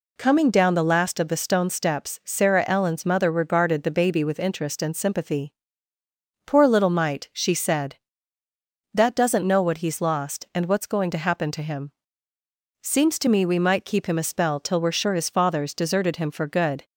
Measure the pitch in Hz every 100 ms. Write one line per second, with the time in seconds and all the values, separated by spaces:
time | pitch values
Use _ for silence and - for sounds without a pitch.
0 | _ - 254 294 294 196 180 175 160 165
1 | 180 - 160 165 - 185 180 - 175 147
2 | - - - - 196 185 - 190 185 160
3 | 175 185 180 165 160 170 175 151 160 156
4 | 180 165 151 151 180 - 147 - 156 160
5 | 202 190 156 147 143 _ _ _ _ _
6 | _ _ _ _ - 285 285 220 190 175
7 | 160 139 - - - 170 - 156 139 -
8 | _ _ _ _ _ _ _ _ _ 202
9 | 233 247 247 220 185 190 175 160 165 -
10 | 165 156 143 - - 180 175 202 - 208
11 | 180 165 170 175 151 151 151 143 143 _
12 | _ _ _ _ _ _ _ _ - 269
13 | 311 - 269 208 180 175 180 190 - 202
14 | - 165 160 - 165 147 - 175 165 165
15 | 208 180 160 185 180 160 143 - 165 196
16 | 185 160 156 - 151 180 165 139 _